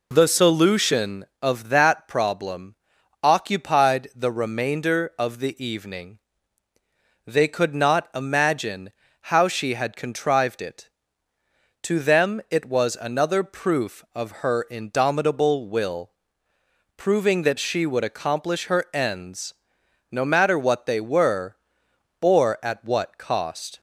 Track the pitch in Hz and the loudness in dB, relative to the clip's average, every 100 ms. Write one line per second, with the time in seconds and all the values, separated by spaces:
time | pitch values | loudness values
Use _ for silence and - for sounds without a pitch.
0 | _ 131 165 - 180 160 175 214 - 131 | _ 4 4 6 4 6 4 4 0 0
1 | 101 98 95 _ 135 120 113 143 156 160 | -2 -10 -16 _ -4 -4 0 4 4 2
2 | _ 127 107 98 95 90 95 _ _ _ | _ -2 -2 -2 -8 -10 -14 _ _ _
3 | _ _ 143 175 - 202 - 151 135 131 | _ _ 4 4 2 -4 2 4 4 2
4 | 123 123 123 117 110 110 127 151 160 165 | -6 -6 -4 -2 -4 -2 -4 -2 0 -2
5 | 165 - 120 117 135 - 123 110 101 92 | -2 -4 -6 -4 -8 -6 -8 -8 -8 -14
6 | 87 104 _ _ _ _ _ _ _ _ | -14 -20 _ _ _ _ _ _ _ _
7 | _ _ - 127 151 - 170 143 143 165 | _ _ -2 0 0 0 -2 2 2 2
8 | - 131 135 143 151 151 117 95 95 _ | -2 -8 -2 0 0 0 -6 -10 -14 _
9 | _ _ - 165 180 - 135 117 117 - | _ _ 0 2 2 0 -4 -4 -6 -6
10 | 127 113 147 135 127 - 87 - - _ | -10 -6 0 2 2 -4 -12 -12 -20 _
11 | _ _ _ _ _ _ _ _ - 170 | _ _ _ _ _ _ _ _ -4 -2
12 | 139 156 185 214 - 160 127 127 123 - | 4 4 4 -4 -4 -4 0 0 0 -4
13 | 117 123 156 190 190 - 190 156 104 - | -6 -2 0 0 -2 -6 -2 0 -2 -8
14 | _ 117 113 - 135 120 - 120 110 135 | _ -10 -10 -6 -2 -2 -4 -10 -6 0
15 | 135 147 151 139 151 147 107 113 98 87 | 2 2 -2 0 0 0 -2 -4 -2 -6
16 | 90 _ _ _ _ _ _ _ _ _ | -12 _ _ _ _ _ _ _ _ _
17 | 196 208 202 185 147 143 - 175 160 123 | -2 0 2 2 0 0 -4 -2 0 0
18 | 110 - 147 151 170 175 - 180 - 147 | -2 -4 -2 -2 -2 -6 -2 -2 -2 -4
19 | 123 92 90 92 - _ _ _ _ _ | -4 -4 -12 -12 -14 _ _ _ _ _
20 | _ 123 135 160 190 170 127 120 - 113 | _ -4 0 2 2 2 0 0 -2 -4
21 | 110 160 156 98 92 _ _ _ _ _ | 0 2 2 0 -6 _ _ _ _ _
22 | _ _ 170 180 120 107 117 113 110 117 | _ _ 4 4 4 0 -6 -6 -2 -4
23 | 92 - - 113 82 - - - | -4 -12 -4 -4 -4 -10 -16 -16